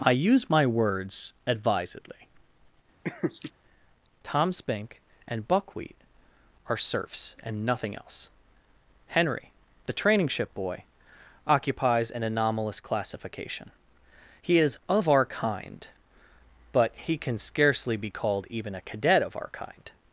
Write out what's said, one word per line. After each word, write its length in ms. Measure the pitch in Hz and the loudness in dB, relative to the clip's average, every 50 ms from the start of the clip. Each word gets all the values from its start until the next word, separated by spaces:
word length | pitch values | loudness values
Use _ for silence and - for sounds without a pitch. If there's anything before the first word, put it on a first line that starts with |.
| - | 6
I 100 | 135 127 | 4 4
use 360 | 127 156 208 254 262 - - | 4 6 6 4 4 4 4
my 160 | 160 156 143 | 4 4 4
words 680 | 123 113 117 113 104 98 95 95 98 - - - - _ _ _ | 4 4 2 2 2 0 -2 -4 -4 -4 -4 -4 -4 _ _ _
advisedly. 840 | 123 123 107 107 117 101 92 90 87 - - _ - - _ - _ _ - _ _ _ _ _ _ _ _ _ _ _ _ _ - - - - - - - - 156 _ _ _ _ _ _ _ _ _ _ _ _ _ _ | -2 -2 2 2 2 2 2 -2 -4 -10 -14 _ -18 -20 _ -20 _ _ -20 _ _ _ _ _ _ _ _ _ _ _ _ _ -10 -6 -4 -4 -4 -4 -6 -18 -18 _ _ _ _ _ _ _ _ _ _ _ _ _ _
Tom 300 | - - - 143 160 185 | -12 -2 0 0 2 2
Spink 460 | 180 - - - 117 101 107 - - _ _ _ _ _ - | -2 -4 -4 -4 -4 -4 -6 -12 -16 _ _ _ _ _ -10
and 200 | - 117 113 107 | -6 -6 -6 0
Buckwheat 500 | - - 196 - - - 95 - - - _ _ _ _ _ _ _ _ _ _ _ _ _ _ - | 2 0 0 0 -4 -12 -10 -10 -10 -16 _ _ _ _ _ _ _ _ _ _ _ _ _ _ -4
are 80 | 117 | -2
serfs 580 | 110 - - - 107 90 - - - - - - - | -2 0 0 0 -2 -4 -6 -10 -12 -12 -12 -14 -10
and 220 | - 113 107 104 107 | -8 -6 -6 -2 0
nothing 280 | 120 123 - - 107 | -2 -2 -2 -2 -8
else. 380 | 101 - - - - - - - _ _ _ _ _ _ _ _ _ _ _ _ _ _ _ _ | -8 -10 -12 -12 -10 -10 -10 -12 _ _ _ _ _ _ _ _ _ _ _ _ _ _ _ _
Henry, 420 | - 165 170 156 117 - - - _ _ _ _ _ _ _ | 0 0 2 2 -2 -4 -8 -16 _ _ _ _ _ _ _
the 60 | - | -8
training 360 | 123 - - 202 220 208 175 135 | -6 0 2 4 4 4 2 0
ship 260 | - - 110 - _ | 0 -2 -4 -6 _
boy, 300 | 101 95 90 87 - - _ _ _ _ _ - - - - - _ _ | -6 -6 -6 -6 -8 -12 _ _ _ _ _ -20 -20 -20 -20 -20 _ _
occupies 640 | - 151 139 - 143 127 - 139 127 120 117 117 113 | 2 2 2 2 -2 -2 0 2 2 4 2 0 -2
an 140 | - 120 | -4 -4
anomalous 560 | 113 110 110 113 110 110 110 110 110 107 101 - | -2 -2 0 2 0 2 0 0 -2 -4 -4 -8
classification. 920 | - - 117 104 98 - - - - 117 - - - - - - - - _ _ _ _ _ _ _ _ _ - - - - _ | -4 -4 -4 -4 -2 -6 -10 -10 -12 -12 -12 -10 -10 -10 -10 -12 -12 -16 _ _ _ _ _ _ _ _ _ -20 -20 -20 -20 _
He 160 | - - 175 165 | 0 2 4 4
is 180 | 156 143 - - _ - | 4 4 0 -4 _ 0
of 180 | 185 214 185 165 | 2 2 4 6
our 160 | 143 135 127 | 6 4 4
kind, 600 | - - - - 113 104 92 - - - - - - _ _ _ _ _ _ - _ - - _ _ - _ - - | 2 -2 -4 -4 -4 -4 -4 -8 -12 -14 -16 -16 -20 _ _ _ _ _ _ -20 _ -20 -20 _ _ -20 _ -20 0
but 220 | - 127 117 113 - | 2 2 2 2 0
he 200 | - - - 165 | -8 -4 -4 -4
can 220 | - - 135 117 107 | -2 -2 -4 -2 -2
scarcely 580 | - - - - 147 147 135 - - 123 117 | -4 -4 2 4 4 4 4 2 -2 -2 -2
be 140 | 107 101 104 | -2 -4 -8
called 360 | - - - 110 101 101 95 - | -6 -2 0 0 0 0 -4 -6
even 240 | 117 113 107 107 98 | -8 -8 -6 -6 -8
a 80 | 92 | -10
cadet 400 | - - - 107 110 156 190 165 | -10 -10 -8 -2 2 2 4 4
of 140 | 104 92 - | 2 0 -4
our 120 | - - - | -8 -10 -10
kind. 380 | - - - - - - - - - _ _ _ | -10 -12 -12 -12 -14 -20 -20 -20 -20 _ _ _